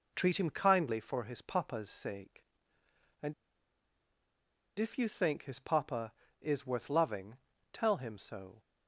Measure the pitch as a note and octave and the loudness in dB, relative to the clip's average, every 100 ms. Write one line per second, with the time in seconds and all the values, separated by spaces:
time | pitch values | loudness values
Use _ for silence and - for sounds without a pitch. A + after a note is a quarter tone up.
0 | _ - F#3 F3 E3+ - G3 F#3+ C#3 A2+ | _ 0 2 2 0 4 6 6 4 -2
1 | - B2+ A2 A#2+ - F#3 D3 A#2 G#2 - | -2 -4 -4 -10 -2 -2 -2 -6 -6 -6
2 | A#2 G2 F#2+ - _ _ _ _ _ _ | -6 -6 -12 -20 _ _ _ _ _ _
3 | _ _ D3 D3+ _ _ _ _ _ _ | _ _ -6 -6 _ _ _ _ _ _
4 | _ _ _ _ _ _ _ - A3 - | _ _ _ _ _ _ _ -2 -2 0
5 | A#3 - E3+ C#3+ - B2 - D#3+ - B2 | -2 2 2 2 -6 -10 2 2 2 -4
6 | A2 _ _ _ D#3 C#3+ B2+ B2 - C#3+ | -4 _ _ _ -2 -2 0 -4 2 2
7 | C#3+ G2+ G2 A#2 _ _ _ - A3 F3+ | 2 0 -6 -16 _ _ _ -2 0 0
8 | B2 G#2 - G2+ F#2+ G#2+ _ _ | -2 -8 -10 -10 -12 -16 _ _